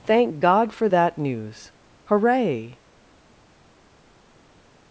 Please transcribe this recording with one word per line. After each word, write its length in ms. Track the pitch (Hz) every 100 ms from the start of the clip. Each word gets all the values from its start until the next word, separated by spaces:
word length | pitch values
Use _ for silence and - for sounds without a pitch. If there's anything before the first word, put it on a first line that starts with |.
Thank 380 | - 226 240 151
God 320 | 175 196 226
for 160 | -
that 320 | 220 180 170 -
news!" 540 | 143 117 107 107 - _ _ _
"Hooray!" 760 | - 208 233 262 214 120 117 123 _ _ _ _ _ _ _ _ _ _ _ _ _ _ _ _ _ _ _ _ _